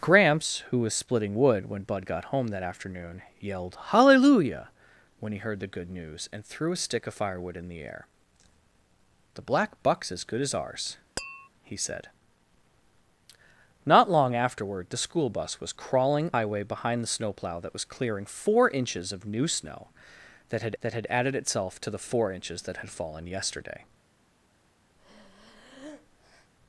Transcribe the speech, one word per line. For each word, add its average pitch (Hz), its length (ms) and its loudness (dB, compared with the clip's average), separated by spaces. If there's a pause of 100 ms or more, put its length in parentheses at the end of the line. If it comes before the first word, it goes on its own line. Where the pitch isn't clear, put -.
Gramps, 160 680 6
who 127 80 2
was 113 160 0
splitting 104 400 0
wood 110 340 4
when 101 140 -6
Bud 95 240 -4
got 87 180 -4
home 135 220 -2
that 98 160 -4
afternoon, 90 580 -10 (180)
yelled 95 380 -6 (120)
"Hallelujah!" 247 800 6 (500)
when 107 120 -6
he 104 60 -6
heard 104 220 -6
the 98 80 -6
good 90 240 -10
news 80 420 -10
and 104 100 -12
threw - 280 -4
a 180 60 -4
stick - 280 -4
of 110 80 -8
firewood 90 460 -6
in 87 100 -12
the 85 140 -12
air. 50 260 -12 (1300)
"The 175 80 -12
black 156 320 0 (100)
buck's - 260 0
as 90 140 -8
good 110 160 -4
as 135 140 -2
ours," - 420 -6 (680)
he 104 120 -10
said. - 340 -8 (1700)
Not 196 240 8
long 139 280 6
afterward 101 540 -2
the 120 80 -4
school 147 320 0
bus 82 300 -6
was - 120 -8
crawling 147 600 2
highway 107 300 0
behind 117 400 -2
the - 140 -4
snowplow 95 440 -4
that 90 140 -10
was - 100 -6
clearing 107 400 -4
four 226 460 4
inches 101 420 -4
of 98 140 -12
new 113 200 0
snow - 420 -6 (600)
that 110 140 -2
had 107 180 -4
that 113 140 -4
had 113 140 -6
added 127 260 0
itself 98 460 -4
to - 100 -6
the 101 80 -8
four 113 320 0
inches 90 300 -8
that - 160 -8
had - 160 -12
fallen 80 340 -8
yesterday. - 640 -8 (2750)